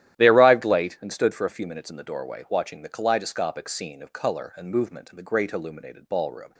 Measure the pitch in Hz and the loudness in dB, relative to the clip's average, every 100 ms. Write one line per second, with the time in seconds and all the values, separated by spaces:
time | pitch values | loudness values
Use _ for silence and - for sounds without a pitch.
0 | _ - 117 117 127 123 113 101 90 - | _ 4 8 10 8 8 4 2 0 -8
1 | 101 - 117 - 98 - 92 80 - 78 | -14 -2 -2 0 -6 -6 -10 -10 -14 -14
2 | 78 71 65 57 - 95 - 80 76 - | -10 -10 -8 -12 -4 -4 -4 -12 -14 -4
3 | 113 113 95 - 82 76 - - 85 69 | 0 0 -2 -4 -4 -6 -10 -10 -10 -14
4 | 71 - 127 80 65 - 90 113 120 65 | -18 -6 -4 -4 -10 -14 -4 -2 -2 -8
5 | - 90 90 110 101 95 80 76 65 69 | -18 -18 -4 -2 -2 -6 -8 -12 -16 -18
6 | 73 92 76 60 67 | _ -4 -4 -8 -18